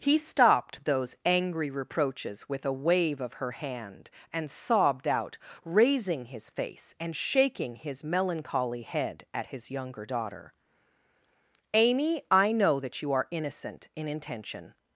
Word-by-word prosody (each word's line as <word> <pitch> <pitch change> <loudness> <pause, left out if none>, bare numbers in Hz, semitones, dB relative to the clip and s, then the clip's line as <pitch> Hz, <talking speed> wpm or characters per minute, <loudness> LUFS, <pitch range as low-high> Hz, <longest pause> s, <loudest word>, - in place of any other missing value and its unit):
He 285 +2 +5
stopped 255 - +4
those 130 -4 0
angry 180 -4 +2
reproaches 135 -5 -3
with 135 0 -5
a 135 - 0
wave 155 0 +2
of 125 -2 -6
her 125 -2 -5
hand, 120 -7 -9 0.2
and 160 -2 -3
sobbed 145 - +3
out, - - -1 0.3
raising 195 - +3
his 115 -3 -6
face - - -5
and 165 0 -5
shaking 265 - +2
his 140 +1 -6
melancholy 155 -8 -1
head 115 - -4
at - - -5
his 120 -4 -7
younger 130 -5 -8
daughter, 115 -5 -6 1.2
'Amy, 265 +8 +4
I 195 +3 +7
know 200 -11 +4
that 130 +1 -6
you 145 - -2
are 130 -1 +1
innocent 155 -4 -4
in 155 0 -6
intention. 145 -8 -8
145 Hz, 140 wpm, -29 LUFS, 130-180 Hz, 1.2 s, I